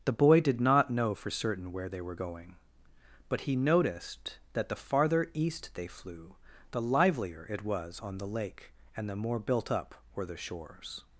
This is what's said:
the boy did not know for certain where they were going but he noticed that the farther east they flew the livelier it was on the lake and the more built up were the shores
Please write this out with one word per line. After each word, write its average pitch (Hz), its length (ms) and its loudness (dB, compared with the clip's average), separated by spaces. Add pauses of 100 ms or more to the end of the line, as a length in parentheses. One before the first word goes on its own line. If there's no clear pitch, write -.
the 135 80 4
boy 151 280 8
did 135 180 2
not 135 300 6
know 120 240 2
for - 160 -6
certain 92 420 -4
where 92 160 -4
they 92 140 -6
were 87 140 -6
going 87 420 -8 (720)
but 123 120 -2
he 135 160 -2
noticed 135 840 0 (140)
that 113 160 -2
the 107 80 -4
farther 156 580 2
east 160 400 -4
they 87 140 -6
flew 85 480 -14 (340)
the 120 100 -2
livelier 120 680 2
it 104 160 -6
was 92 340 -4
on 98 200 -8
the 98 80 -6
lake 104 480 -8 (200)
and 107 140 -4
the 101 80 -4
more 117 220 -2
built 117 340 -2
up 95 220 -4 (200)
were 98 120 -4
the 87 100 -8
shores - 680 -12 (160)